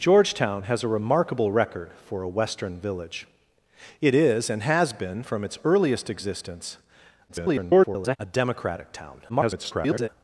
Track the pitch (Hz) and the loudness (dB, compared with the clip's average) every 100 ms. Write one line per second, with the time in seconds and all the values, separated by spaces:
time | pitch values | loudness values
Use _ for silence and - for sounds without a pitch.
0 | 165 202 196 - 117 101 98 117 117 110 | 8 6 6 0 -2 -2 -4 -2 0 -2
1 | 110 156 170 - 104 107 107 95 82 - | 2 0 0 0 2 2 0 -2 -14 -18
2 | - 101 92 95 107 - 101 87 101 92 | -10 -8 -4 -2 -2 -4 -8 -6 -6 -8
3 | 82 - - _ _ _ _ _ - - | -10 -14 -16 _ _ _ _ _ -20 0
4 | 147 131 160 110 117 107 110 160 165 107 | 4 6 4 4 -2 -4 0 2 2 -2
5 | 92 98 123 110 101 - 156 196 165 117 | -8 -8 -6 -6 -6 -4 2 2 2 0
6 | - 95 101 90 - 87 - - _ _ | -4 -6 -6 -6 -10 -14 -14 -16 _ _
7 | - _ _ - 120 135 90 185 185 98 | -20 _ _ -4 -2 -2 4 6 6 2
8 | 95 135 98 127 123 113 92 85 - - | -2 -4 -2 0 0 0 -4 -6 -10 -16
9 | 76 69 - 123 117 95 - - 104 - | -16 -18 -4 0 0 -2 -4 -2 -2 -2
10 | - _ | -4 _